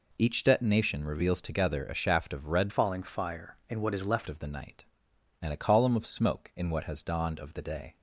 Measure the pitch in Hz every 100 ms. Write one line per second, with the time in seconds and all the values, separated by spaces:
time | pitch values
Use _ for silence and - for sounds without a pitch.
0 | _ - 117 - - 131 117 107 104 73
1 | 76 76 87 90 - 85 92 71 - -
2 | - 85 - 71 73 85 98 - 107 92
3 | 90 - 87 85 87 - _ 113 107 101
4 | 98 113 - 76 73 71 - - - _
5 | _ _ _ _ 80 73 - 107 127 117
6 | - - 110 - - - 87 80 - 73
7 | - 82 82 78 76 76 76 78 60 _